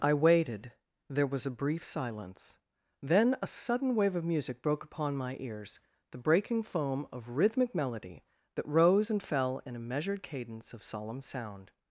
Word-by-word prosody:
I 145 +1 +5
waited, 145 -8 +4 0.4
there 140 +1 +3
was 135 0 -3
a 135 - -1
brief 145 +7 -2
silence. 105 -7 -7 0.5
Then 215 - +5
a - - -3
sudden 250 +1 0
wave 200 -3 +3
of 170 -1 -2
music 145 -7 -2
broke 150 0 +1
upon 150 -2 -3
my 130 -1 -4
ears, 105 -5 -9 0.3
the - - -12
breaking 195 - +3
foam 145 -8 -2
of 120 -1 -11
rhythmic 225 - +2
melody 115 -10 -4 0.3
that - - -4
rose 175 +8 +6
and 210 -2 +1
fell 130 -6 -1
in 125 -3 -9
a - - -8
measured 145 +12 -3
cadence 115 -6 -9
of 115 - -13
solemn 110 +4 -6
sound. 105 -8 -8
140 Hz, 170 wpm, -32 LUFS, 120-170 Hz, 0.5 s, rose